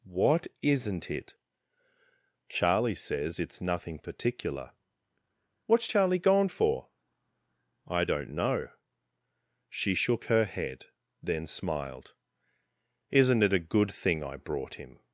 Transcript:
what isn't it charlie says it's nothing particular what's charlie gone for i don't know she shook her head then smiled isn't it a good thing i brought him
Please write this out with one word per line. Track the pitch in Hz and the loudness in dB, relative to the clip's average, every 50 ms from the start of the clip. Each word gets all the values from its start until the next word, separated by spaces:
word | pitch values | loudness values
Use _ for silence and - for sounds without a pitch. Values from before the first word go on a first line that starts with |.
| _ | _
what | 98 90 90 101 123 156 175 - - _ _ | -6 0 2 4 4 4 2 0 -8 _ _
isn't | - 147 143 131 117 107 95 87 - - | 0 0 0 0 0 -4 -4 -4 -4 -6
it | 78 67 - - - _ _ _ _ _ _ _ _ _ _ _ _ _ _ _ _ _ _ _ _ _ _ _ | -6 -6 -6 -10 -20 _ _ _ _ _ _ _ _ _ _ _ _ _ _ _ _ _ _ _ _ _ _ _
charlie | - - 90 87 92 104 120 120 92 | -2 0 2 4 4 4 2 0 -2
says | - - - 76 71 73 82 82 - | -4 -4 -4 -4 -2 -2 -4 -2 -4
it's | 85 80 - - | -6 -6 -6 -6
nothing | 90 90 87 87 - 87 80 76 | -2 -2 -2 -2 -4 -8 -10 -10
particular | - 82 78 - - 92 - - - 80 69 67 64 64 _ _ _ _ _ _ _ _ _ _ _ _ _ _ _ _ _ _ _ | -10 -12 -12 -4 -4 -4 -4 -2 -8 -6 -6 -6 -10 -12 _ _ _ _ _ _ _ _ _ _ _ _ _ _ _ _ _ _ _
what's | - 220 233 - | 2 2 2 2
charlie | - - 208 190 185 185 180 | 0 2 2 2 4 2 4
gone | 180 190 196 196 202 180 | 4 4 4 6 2 0
for | - - 92 78 69 65 - _ _ _ _ _ _ _ _ _ _ _ _ _ _ _ _ _ _ _ _ | 2 2 2 2 2 -2 -6 _ _ _ _ _ _ _ _ _ _ _ _ _ _ _ _ _ _ _ _
i | - 87 87 87 | -2 0 0 2
don't | 85 80 73 69 57 | 2 0 -2 -2 -6
know | 71 80 95 127 131 98 69 - _ _ _ _ _ _ _ _ _ _ _ _ _ _ _ _ _ _ _ | -4 -2 0 0 0 -2 -4 -8 _ _ _ _ _ _ _ _ _ _ _ _ _ _ _ _ _ _ _
she | _ - - - 104 95 | _ -10 -4 -2 -2 0
shook | - - - 120 - - | 0 0 0 -2 -2 0
her | - 117 113 110 | 2 2 2 2
head | 95 - 92 80 65 65 - - _ _ _ _ _ _ _ | 2 -2 -4 -4 -4 -6 -10 -18 _ _ _ _ _ _ _
then | - 87 82 78 80 | -4 -2 -2 -2 -2
smiled | 76 - - - 87 78 73 69 67 65 64 - - _ _ _ _ _ _ _ _ _ _ _ _ _ _ _ _ _ _ _ _ | -6 -6 -6 -4 -2 -2 -2 -4 -6 -10 -14 -16 -20 _ _ _ _ _ _ _ _ _ _ _ _ _ _ _ _ _ _ _ _
isn't | - 139 131 127 123 113 107 | 2 4 4 4 4 4 4
it | 95 98 | 4 2
a | 90 | 0
good | 82 - - 107 104 98 - | 0 2 2 2 2 2 0
thing | - - 95 82 78 73 | -2 0 0 0 0 -4
i | 67 69 | -8 -8
brought | 69 _ - 76 69 65 - - | -10 _ -4 -4 -4 -4 -6 -10
him | - 76 64 60 - _ _ | -14 -14 -16 -16 -20 _ _